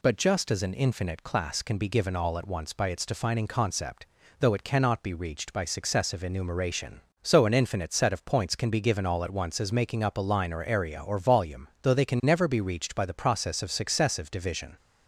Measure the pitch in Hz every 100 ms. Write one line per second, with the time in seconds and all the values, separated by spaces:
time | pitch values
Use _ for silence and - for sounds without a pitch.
0 | 131 104 190 190 - 101 92 95 135 -
1 | 90 78 - 113 76 - - 104 101 117
2 | 95 92 85 85 98 87 80 - 98 87
3 | - 110 117 113 107 - 104 - 73 -
4 | - _ - _ 127 101 - 135 131 113
5 | 98 85 85 73 - 104 85 - - -
6 | - 92 90 95 90 87 90 - - -
7 | _ _ - 170 107 123 123 101 82 -
8 | 113 98 - 135 92 - 120 110 110 101
9 | 92 87 87 98 87 - 98 120 120 117
10 | 104 - 98 101 90 82 - 110 82 73
11 | 98 101 92 123 80 65 67 _ 131 127
12 | 139 120 131 170 175 123 95 87 - -
13 | 95 - 131 110 90 - 95 - - -
14 | 147 - 78 92 87 80 67 - _ _